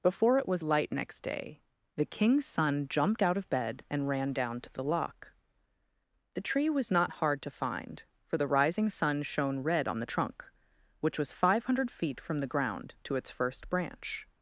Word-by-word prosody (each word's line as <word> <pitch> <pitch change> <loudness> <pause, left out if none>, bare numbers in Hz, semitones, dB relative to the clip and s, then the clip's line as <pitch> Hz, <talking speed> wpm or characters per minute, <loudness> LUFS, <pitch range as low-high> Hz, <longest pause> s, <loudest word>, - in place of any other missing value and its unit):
Before 225 +8 +5
it - - -3
was 180 -3 0
light 155 -1 +2
next - - -4
day, - - -6 0.4
the 150 - +2
king's 255 - +3
son 145 -3 +1
jumped 180 +11 +2
out 180 -2 +5
of 195 - -5
bed 115 -4 -1
and 145 -1 -1
ran 135 0 0
down 120 -2 -2
to - - -15
the 130 - -5
loch. 165 +5 -2 1.0
The - - -3
tree 285 +3 +2
was 275 -6 0
not 175 -1 +3
hard 145 -3 +2
to - - -7
find, - - -5 0.2
for 165 - -1
the 145 -2 +1
rising 155 +11 +4
sun 150 -6 0
shone 140 -2 -1
red 155 +1 +1
on 115 - -2
the 115 - -3
trunk, - - -3 0.6
which 155 0 0
was 145 -3 -2
five 190 +6 +4
hundred 260 0 +1
feet 150 - -4
from 160 -3 -4
the 140 - -1
ground 130 -7 -2
to 135 - -2
its 130 - -4
first 125 +1 -3
branch. 180 -3 -3
150 Hz, 195 wpm, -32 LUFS, 140-185 Hz, 1.0 s, Before